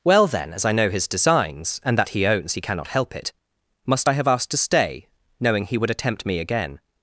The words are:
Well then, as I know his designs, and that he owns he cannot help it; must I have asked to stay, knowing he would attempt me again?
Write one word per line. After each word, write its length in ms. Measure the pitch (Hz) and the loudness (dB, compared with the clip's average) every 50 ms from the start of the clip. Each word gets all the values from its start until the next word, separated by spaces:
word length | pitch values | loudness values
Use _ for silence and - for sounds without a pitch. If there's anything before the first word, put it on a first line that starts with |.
| _ | _
Well 220 | 175 190 214 214 | 6 6 6 6
then, 260 | 165 120 87 71 76 | 4 2 -4 -6 -6
as 140 | 82 92 - | -8 -2 0
I 60 | 110 | 2
know 180 | 107 113 110 98 | 2 2 2 2
his 180 | 98 95 - | 0 -2 -4
designs, 720 | - - 90 - 165 165 151 101 78 69 73 82 - - - _ | -2 -2 0 2 4 4 4 2 -2 -6 -8 -8 -8 -10 -4 _
and 120 | 131 117 | 0 2
that 120 | 110 101 - | 2 0 0
he 160 | - 104 95 | 0 0 2
owns 280 | 101 110 95 73 - - | 2 2 0 -2 -4 -8
he 80 | - | -6
cannot 260 | 87 - 101 85 69 | -4 -4 -6 -6 -6
help 280 | - - 135 127 _ - | -4 -4 -4 -4 _ -8
it; 160 | - - - _ _ _ _ _ _ _ _ _ _ _ | -12 -12 -12 _ _ _ _ _ _ _ _ _ _ _
must 240 | 127 131 131 - | -2 -2 2 2
I 60 | 147 139 | 0 0
have 160 | 139 135 139 | 2 2 2
asked 220 | 127 123 - _ | 2 2 0 _
to 60 | - | -4
stay, 520 | - - - - 156 110 80 65 - - _ _ _ _ _ _ _ | -4 -2 2 2 2 2 0 -4 -12 -16 _ _ _ _ _ _ _
knowing 240 | 120 120 110 104 101 | 0 2 2 2 0
he 120 | 98 123 | -2 -2
would 140 | 110 110 113 | -2 0 -2
attempt 340 | 113 - - 127 110 101 - | -2 -2 -2 -4 -4 -4 -4
me 140 | 101 92 85 | -4 -2 -2
again? 400 | 85 90 120 113 92 69 69 - _ _ _ _ | -2 -2 -2 -4 -2 -4 -10 -14 _ _ _ _